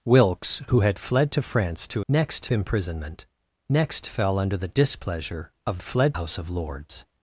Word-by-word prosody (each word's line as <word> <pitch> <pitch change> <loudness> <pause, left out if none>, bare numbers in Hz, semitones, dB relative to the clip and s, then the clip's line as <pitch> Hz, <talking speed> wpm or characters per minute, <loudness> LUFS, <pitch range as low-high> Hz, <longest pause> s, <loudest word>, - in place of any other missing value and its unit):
Wilkes, 120 -1 +5
who 125 - +5
had 100 -2 +2
fled 140 +3 +1
to 150 - 0
France 90 -10 -1
to 105 - -2
next 150 +1 +2
imprisonment, 90 -8 -3 0.5
next 155 +2 +2
fell 95 0 -1
under 95 +1 -1
the 95 0 -6
displeasure 85 - 0
of 90 - -4
fled 135 +7 +1
House 85 0 -3
of 85 -3 -8
Lords. 80 -3 -8
95 Hz, 160 wpm, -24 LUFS, 85-130 Hz, 0.5 s, Wilkes